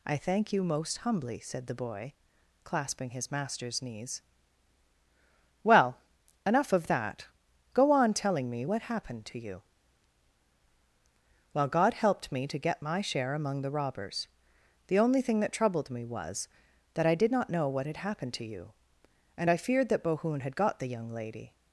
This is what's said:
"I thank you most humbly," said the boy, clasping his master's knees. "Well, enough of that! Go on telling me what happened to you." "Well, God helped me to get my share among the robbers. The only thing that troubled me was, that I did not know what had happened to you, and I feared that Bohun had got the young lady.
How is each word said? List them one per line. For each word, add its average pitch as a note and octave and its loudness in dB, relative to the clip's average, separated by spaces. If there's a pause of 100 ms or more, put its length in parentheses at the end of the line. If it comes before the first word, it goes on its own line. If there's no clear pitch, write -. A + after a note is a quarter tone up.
"I D3 -2
thank G3 0
you G3 0
most D#3+ -2
humbly," C3 -2
said B2+ -10
the B2+ -4
boy, A#2 -8 (500)
clasping C3+ -4
his B2 -8
master's C3 -6
knees. A#2+ -10 (1400)
"Well, E3 8 (480)
enough B3+ 4
of E3+ 2
that! A#2 -2 (460)
Go C#4 6
on B3+ 6
telling D#3 0
me A#2+ -4
what G3+ -2
happened B2 -8
to - -10
you." G2+ -10 (1900)
"Well, C#3+ 2
God F3+ 4
helped - 2
me C3+ -2
to D3+ -6
get E3+ -2
my E3 -2
share C3+ -2
among C#3 -2
the C3+ -4
robbers. C#3 -6 (580)
The F#3+ 4
only B3+ 6
thing A3 2
that - -2
troubled F3 0
me A#2+ -6
was, G2 -6 (480)
that E3 2
I E3 6
did A3+ 4
not B3+ -2
know E3 0
what C3+ -2
had D3+ -8
happened E3 -6
to A#2 -8
you, G#2 -12 (640)
and E3+ 2
I F3 6
feared B3+ 2
that G#3+ 2
Bohun D#3 -2
had C3 -6
got - 0
the C3 -6
young A#2 -8
lady. A2+ -10 (180)